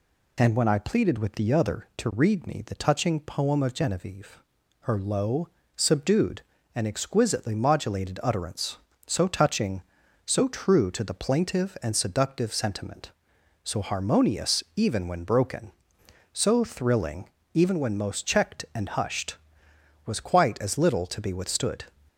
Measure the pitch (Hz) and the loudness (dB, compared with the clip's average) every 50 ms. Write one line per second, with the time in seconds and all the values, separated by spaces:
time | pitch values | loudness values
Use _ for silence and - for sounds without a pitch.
0 | _ _ _ _ _ _ _ - 120 120 107 123 120 110 104 101 - - - 233 | _ _ _ _ _ _ _ 4 4 4 6 4 4 4 4 2 0 0 0 2
1 | 240 180 135 107 110 101 - - 107 104 135 170 147 - 71 - - _ _ - | 2 2 2 0 -2 -4 -2 -2 0 2 4 2 2 2 -2 -4 -8 _ _ -6
2 | - 117 95 107 147 208 220 170 - - - - - - - _ - - 143 - | -6 -4 0 2 2 2 2 0 -4 -8 -10 -10 -10 -10 -10 _ 0 0 2 2
3 | - 175 160 151 - - - - 143 139 147 147 135 127 123 - 160 120 95 92 | 0 0 0 -2 -4 -6 -4 -2 0 2 2 2 0 -2 0 -2 -2 -2 -2 -4
4 | - 95 92 98 95 - - - _ _ _ _ _ _ _ _ - - 113 101 | -8 -12 -12 -12 -18 -20 -20 -20 _ _ _ _ _ _ _ _ -4 -2 -2 0
5 | 95 101 104 101 101 107 120 151 175 - _ _ _ _ _ - - - 165 139 | 0 0 0 0 0 0 0 -2 -4 -6 _ _ _ _ _ -4 2 2 2 2
6 | - 190 202 220 135 87 - - _ _ _ _ _ _ _ 120 110 107 104 - | 4 2 4 4 2 0 -4 -10 _ _ _ _ _ _ _ -4 -4 -2 -4 -6
7 | - - - 202 247 202 - - - 117 107 107 117 139 156 151 - 120 101 95 | -10 0 2 2 4 4 0 -4 -4 -4 -2 0 2 2 2 2 0 -4 -4 -4
8 | 95 90 92 - - 123 110 95 87 85 95 - - - - - _ _ _ _ | -4 -6 -8 -4 -2 -2 -2 -2 -4 -6 -8 -8 -8 -8 -10 -14 _ _ _ _
9 | _ - - - 170 190 - - 156 147 - - 113 95 95 92 - _ _ _ | _ -6 0 0 0 0 4 4 2 2 4 -2 -2 -4 -4 -8 -10 _ _ _
10 | _ _ _ _ _ - - - 254 254 - - - - 196 160 104 90 - - | _ _ _ _ _ -2 0 2 2 0 -2 -4 2 4 4 6 4 2 -2 -4
11 | 107 95 101 _ - - 135 156 185 - - 185 185 196 - - - 113 107 - | -6 -6 -6 _ -2 0 2 2 0 0 -2 -4 -4 -4 -6 -6 -4 -2 -2 -2
12 | - - - 131 135 - - - 120 107 - - - 107 95 - - 95 92 - | -4 -2 0 0 0 0 0 -6 -4 -4 -2 -2 -4 -4 -4 -6 -12 -12 -12 -16
13 | - - _ _ _ _ _ _ _ _ _ _ _ - - 110 95 - 104 95 | -20 -20 _ _ _ _ _ _ _ _ _ _ _ -6 -4 -4 -2 -2 -4 -2
14 | 95 104 156 240 269 175 104 78 80 - - - - _ _ 202 226 214 - 101 | 0 2 4 4 4 2 0 -2 -2 -2 -2 -2 -4 _ _ 0 0 2 2 0
15 | 90 87 87 85 85 90 110 127 131 - - - - 101 _ _ _ _ _ _ | -2 -2 -6 -6 -2 2 4 4 4 2 -4 -12 -12 -16 _ _ _ _ _ _
16 | _ - _ _ _ _ _ - - 202 233 240 226 - - - 127 123 120 113 | _ -20 _ _ _ _ _ 0 2 2 4 2 0 -2 -4 -2 2 2 2 2
17 | 85 76 76 87 101 - _ _ _ _ _ 160 175 180 196 160 139 117 101 101 | 2 -2 -6 -8 -14 -16 _ _ _ _ _ 2 2 4 2 -2 -2 -2 -2 -2
18 | 104 101 - - - - - 214 196 - - - - _ _ - 101 - - - | -2 -2 -4 -6 -4 0 2 2 0 0 -6 -14 -14 _ _ -6 -6 -4 -2 -4
19 | 104 - - - - - - - _ _ _ _ _ _ _ _ _ _ _ _ | -4 -2 -4 -6 -8 -8 -12 -16 _ _ _ _ _ _ _ _ _ _ _ _
20 | _ - 107 - - - - 180 170 120 98 - 104 101 - 139 156 175 131 87 | _ -8 -8 -8 -2 4 4 6 6 4 0 -4 -6 -4 -2 2 2 2 2 0
21 | 90 - - - 101 98 90 92 90 - - - - 107 - - - - _ _ | -4 -4 -8 -6 -6 -6 -4 -4 -6 -4 -4 -2 -2 -2 -4 -6 -14 -18 _ _
22 | _ _ _ | _ _ _